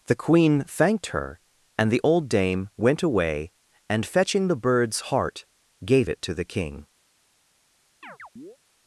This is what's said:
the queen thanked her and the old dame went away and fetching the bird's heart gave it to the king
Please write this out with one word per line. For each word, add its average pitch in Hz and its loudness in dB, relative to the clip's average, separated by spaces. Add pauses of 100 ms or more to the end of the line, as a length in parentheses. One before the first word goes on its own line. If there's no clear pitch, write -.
the 120 2
queen 151 4
thanked 202 0
her 69 -8 (380)
and 110 2
the 120 2
old 156 2
dame 95 0
went 127 2
away 82 0 (360)
and 110 -2
fetching 190 0
the 170 0
bird's 120 0
heart 104 -2 (380)
gave 123 2
it - -6
to 92 -8
the 85 -4
king 73 -8 (2000)